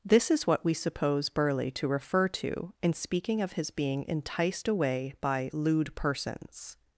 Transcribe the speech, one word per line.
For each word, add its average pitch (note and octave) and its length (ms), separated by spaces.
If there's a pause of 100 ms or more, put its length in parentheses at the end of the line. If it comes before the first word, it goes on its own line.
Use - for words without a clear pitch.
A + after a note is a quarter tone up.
This A3 280
is D#4 160
what D#3+ 180
we E3 80
suppose D3 560
Burleigh C#3 420
to C#3 160
refer D#3+ 400
to - 540
in E3+ 120
speaking A3 480
of F#3 120
his D#3 180
being C#3 360
enticed E3+ 600
away C#3 540
by" C3 300
lewd D#3 440
persons." - 840 (200)